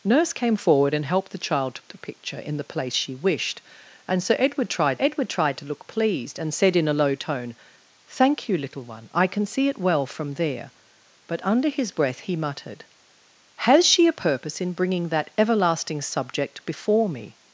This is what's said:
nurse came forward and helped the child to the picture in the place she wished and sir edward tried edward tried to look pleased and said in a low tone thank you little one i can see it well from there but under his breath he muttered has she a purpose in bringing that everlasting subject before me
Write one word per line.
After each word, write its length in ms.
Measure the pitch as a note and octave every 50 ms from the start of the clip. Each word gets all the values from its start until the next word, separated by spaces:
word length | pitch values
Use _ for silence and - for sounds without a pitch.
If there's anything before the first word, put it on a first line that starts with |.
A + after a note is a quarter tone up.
| _
nurse 300 | G3 A3+ D4 E4+ D#4+ -
came 220 | - B3 A#3 A3
forward 400 | G3+ - F3+ D3+ C#3 C#3 C#3 D3
and 100 | D3 D3
helped 260 | C3 F3 F#3+ - -
the 60 | -
child 380 | C3+ - - E3 C#3 C3+ C3 -
to 80 | - _ _
the 80 | -
picture 420 | - - - - _ - - - C3+
in 180 | - - D3+
the 60 | C#3+ C#3+
place 320 | - - D#3 C3 B2+ -
she 180 | - - - C3
wished 480 | C3 D#3 F#3+ E3 A#2+ - - - - _ - - - - - - - _
and 160 | - F#3 F#3 F3+
sir 120 | - A3+ -
edward 300 | B3+ C#4+ C#4+ - A#3+ -
tried 300 | - - D#3 C#3 C3 -
edward 280 | C4 D4 - - B3+ -
tried 280 | - - D#3+ D3 C#3 -
to 60 | C#3+
look 220 | C#3+ D3 - -
pleased 540 | - - A3 A3 A3 F#3+ C#3 A#2 C3+ - -
and 120 | E3 D#3
said 220 | D3 - G3 F#3+ F3
in 140 | F3+ D#3 D3+
a 100 | D3 D3
low 160 | D3 C#3 C#3
tone 400 | C3+ - - D3 B2+ B2 A#2+ A#2 _ - - - _ _ _ _ _ _ _
thank 400 | - - C4 C4+ D4 - - -
you 80 | G3
little 260 | D#3 C3+ C3 - C#3
one 260 | B2 A#2+ A2 A2+ A2+ - -
i 140 | E3+ F#3 F#3
can 180 | - G#3 G#3
see 220 | G3 - C4 C4+ C#4
it 100 | - -
well 280 | F3+ F#3 E3+ D3 C3+
from 260 | B2+ - - D3+ D3
there 400 | C#3 D3+ E3+ D3+ C3 A#2 G2+ A#2+ _ _ _ _ _ _ _ _ _ _ _ -
but 100 | E3+ E3 -
under 240 | F#3+ G#3+ B3 C4 D4+
his 240 | C#4 - B3+ G3
breath 260 | - - D3+ B2+ B2+ -
he 160 | - - F3+
muttered 480 | D#3+ D#3+ C#3+ C#3 - - B2+ A2 - - _ _ _ _ _ _ _ _ _ _ _ _ _ _ -
has 280 | - A3+ C4 E4 F4+
she 220 | - - - E4+ E4+
a 140 | D#4+ -
purpose 380 | - E3+ C#3 B2 - D#3 - -
in 120 | F3+ F3+
bringing 340 | F3 E3 F#3 F#3 F#3 F3 E3+
that 240 | E3 D#3+ D#3 D3+ - _ -
everlasting 640 | G#3+ G#3+ A#3 G#3+ F#3+ E3+ E3 D#3+ - - D#3+ D3
subject 640 | C#3+ - - D3 B2+ B2 - - C#3 - _ - _
before 440 | - - - - - G#3 A3 A3+ G3
me 280 | D3 A#2+ A2 - - _ _ _